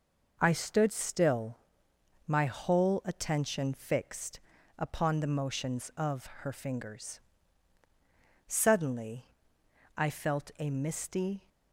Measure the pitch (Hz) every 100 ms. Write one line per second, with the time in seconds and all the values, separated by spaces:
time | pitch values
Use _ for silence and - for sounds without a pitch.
0 | _ _ _ _ 165 165 - 214 214 -
1 | - - 165 120 113 120 _ _ _ _
2 | _ _ - 151 143 - - 180 185 196
3 | - - - 151 143 - 135 135 - 139
4 | - - - - _ - _ - 160 -
5 | 160 156 147 143 135 - 131 123 - -
6 | 156 135 - - 139 - 139 127 113 107
7 | - - _ _ _ _ _ _ _ _
8 | _ _ _ _ - - 220 220 147 120
9 | 110 120 - _ _ _ _ _ _ -
10 | 151 - 156 143 - - 151 135 147 -
11 | - 185 185 196 _ _ _